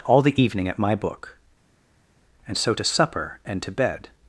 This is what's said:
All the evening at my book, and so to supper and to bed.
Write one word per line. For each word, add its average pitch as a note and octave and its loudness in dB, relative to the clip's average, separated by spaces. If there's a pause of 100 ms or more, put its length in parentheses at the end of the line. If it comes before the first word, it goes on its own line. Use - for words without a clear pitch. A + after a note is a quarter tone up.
All C3+ 6
the C#3 4
evening G2+ 2
at F#2 -6
my G#2 2
book, - -8 (1080)
and B2 -6
so A2+ 0
to G#2 -2
supper - -2
and G2+ -6
to - -10
bed. F#2+ -4 (200)